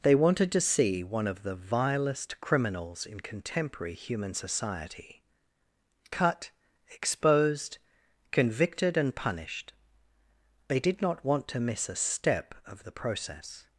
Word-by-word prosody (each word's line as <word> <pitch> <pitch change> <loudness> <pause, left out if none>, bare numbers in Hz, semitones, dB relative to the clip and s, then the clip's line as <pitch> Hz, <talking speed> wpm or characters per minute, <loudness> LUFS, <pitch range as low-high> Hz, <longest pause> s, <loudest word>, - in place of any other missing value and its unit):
They 140 - +9
wanted 180 +5 +5
to 185 - +4
see 95 - +3
one 110 +3 -2
of 100 +1 -5
the 100 -2 -5
vilest 130 +8 -1
criminals 90 - -1
in 105 -2 -14
contemporary 105 - -5
human 100 0 -6
society - - -5 0.9
cut, - - +1 0.4
exposed, 150 -1 +3 0.5
convicted 170 +8 +2
and 140 -5 +2
punished; 80 -2 -5 0.9
they 135 -2 +2
did 185 +7 0
not 180 -3 0
want 140 0 +1
to 125 - -4
miss 120 -3 -1
a - - -9
step - - +1
of - - -16
the - - -13
process. - - -7
130 Hz, 125 wpm, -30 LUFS, 100-155 Hz, 0.9 s, They